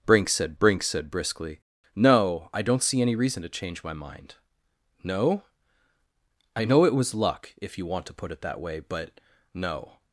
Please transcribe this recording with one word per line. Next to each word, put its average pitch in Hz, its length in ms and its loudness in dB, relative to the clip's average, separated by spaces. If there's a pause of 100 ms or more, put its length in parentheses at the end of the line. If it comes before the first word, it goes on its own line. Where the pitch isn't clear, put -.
Brink 104 240 6
said 78 280 -2
brink 101 240 4
said 76 260 -6
briskly: 80 500 -8 (340)
"No, 98 600 4
I 107 80 -4
don't 120 220 0
see 131 180 0
any 120 140 0
reason 120 260 -2
to 85 80 -10
change 87 340 -10
my 80 100 -6
mind.... 73 420 -14 (680)
No.... 113 400 0 (1120)
I 113 80 -2
know 143 220 6
it 127 80 2
was 131 200 0
luck, 107 440 -2
if - 200 -10
you 90 80 -6
want 85 200 -6
to - 80 -16
put - 180 -10
it 78 100 -12
that 78 200 -8
way, 80 180 -8
but.... 82 400 -10 (320)
No. 85 460 -8 (140)